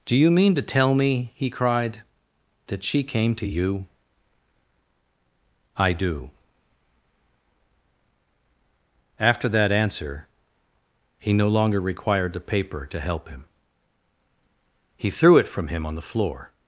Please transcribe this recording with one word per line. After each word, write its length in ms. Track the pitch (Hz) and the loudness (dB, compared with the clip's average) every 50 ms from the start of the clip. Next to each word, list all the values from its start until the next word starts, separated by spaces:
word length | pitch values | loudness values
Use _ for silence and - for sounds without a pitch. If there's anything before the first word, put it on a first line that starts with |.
| _ | _
"Do 120 | - 120 | 0 2
you 140 | 131 151 170 | 4 4 4
mean 240 | 170 175 196 202 185 | 6 4 4 4 2
to 60 | 147 | 0
tell 320 | 120 - - 135 131 135 135 | -4 0 2 2 4 4 4
me," 360 | 135 135 139 135 123 123 117 _ | 2 2 0 0 -2 -4 -8 _
he 140 | _ 135 127 | _ -6 -6
cried, 520 | - - 127 123 120 120 120 117 110 - - _ _ _ _ _ _ _ _ _ _ _ _ | -2 0 0 0 2 0 -2 -4 -6 -10 -20 _ _ _ _ _ _ _ _ _ _ _ _
"that 160 | - 104 95 - | -8 -8 -6 -6
she 200 | - - 147 135 | -2 -2 -2 -2
came 320 | - - 113 110 117 113 | -2 -2 0 0 0 -2
to 120 | - 107 | -2 -6
you?" 400 | - 73 87 90 95 98 95 95 - _ _ _ _ _ _ _ _ _ _ _ _ _ _ _ _ _ _ _ _ _ _ _ _ _ _ _ _ _ _ _ _ _ _ _ _ _ | -4 -2 -2 -2 -2 -2 -4 -8 -14 _ _ _ _ _ _ _ _ _ _ _ _ _ _ _ _ _ _ _ _ _ _ _ _ _ _ _ _ _ _ _ _ _ _ _ _ _
"I 160 | - 98 92 90 | 0 0 0 0
do." 380 | 87 95 90 80 69 64 71 _ _ _ _ _ _ _ _ _ _ _ _ _ _ _ _ _ _ _ _ _ _ _ _ _ _ _ _ _ _ _ _ _ _ _ _ _ _ _ _ _ _ _ _ _ _ _ _ _ _ _ _ _ _ _ _ _ - | 0 -2 -4 -4 -6 -10 -16 _ _ _ _ _ _ _ _ _ _ _ _ _ _ _ _ _ _ _ _ _ _ _ _ _ _ _ _ _ _ _ _ _ _ _ _ _ _ _ _ _ _ _ _ _ _ _ _ _ _ _ _ _ _ _ _ _ 0
After 280 | 107 117 120 - - 117 | 0 0 0 0 -2 0
that 220 | 101 110 104 98 | 0 2 2 2
answer, 560 | 101 104 110 101 - - 80 71 71 71 - _ _ _ _ _ _ _ _ _ _ _ _ _ _ _ _ _ _ _ | 2 0 0 -2 -4 -6 -6 -10 -10 -12 -16 _ _ _ _ _ _ _ _ _ _ _ _ _ _ _ _ _ _ _
he 140 | - 107 104 | -2 0 2
no 160 | 104 104 104 | 2 2 2
longer 320 | 107 110 110 110 101 101 | 2 2 2 2 0 0
required 520 | 90 95 87 - - 110 101 95 90 87 82 | -2 -4 -6 -4 -2 0 0 0 0 -2 -6
the 80 | 87 | -8
paper 440 | - - 110 101 95 - - 73 69 | -8 -2 -2 -2 -2 -4 -8 -12 -10
to 140 | - - 82 | -10 -10 -8
help 280 | 73 85 87 80 - - | -4 -4 -4 -6 -6 -12
him. 160 | 69 67 71 _ _ _ _ _ _ _ _ _ _ _ _ _ _ _ _ _ _ _ _ _ _ _ _ _ _ _ _ _ _ | -18 -18 -18 _ _ _ _ _ _ _ _ _ _ _ _ _ _ _ _ _ _ _ _ _ _ _ _ _ _ _ _ _ _
He 140 | _ - 101 | _ -4 -4
threw 260 | - - 160 170 175 | 0 4 6 8 8
it 120 | 143 110 - | 8 6 2
from 180 | - - 85 | -6 -8 -6
him 180 | 73 82 85 80 | -4 -4 -4 -4
on 100 | 78 78 | -6 -8
the 60 | 82 | -8
floor. 500 | - - - 113 104 82 69 67 - - _ _ _ | -10 -6 -4 -2 -2 -2 -4 -10 -16 -20 _ _ _